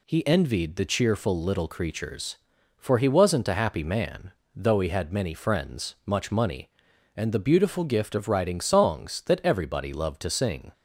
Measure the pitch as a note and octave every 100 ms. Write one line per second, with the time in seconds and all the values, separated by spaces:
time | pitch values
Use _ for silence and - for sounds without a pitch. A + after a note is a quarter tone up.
0 | _ D#3+ C#3+ F#3+ D#3 G2+ E2 F2 G2 -
1 | A#2+ G2+ G#2+ F2 F2 F#2+ E2 - E2+ -
2 | C#2 C2 - - _ _ _ _ - A#2+
3 | C3+ C#3+ G3+ D3 G#2 F#2 A2+ F#2+ D2+ A2
4 | E2+ - F#2 _ _ - G#2+ G#2 F#2 F#2+
5 | D#2 G2+ F#2 D#2+ - G2 C2+ B1 - -
6 | - G2 - G#2 A#2 B1+ - _ _ _
7 | _ - A2+ G#2+ F#2+ E3+ G3 - D#3+ A2
8 | G#2+ G#2 G#2 G2 F2+ F2 - G3 B2+ D2
9 | G1+ - - E3+ F3+ G2+ C#2+ C#2+ C#2 C#2
10 | D#2+ D#2 F2 - B2 C#2 - _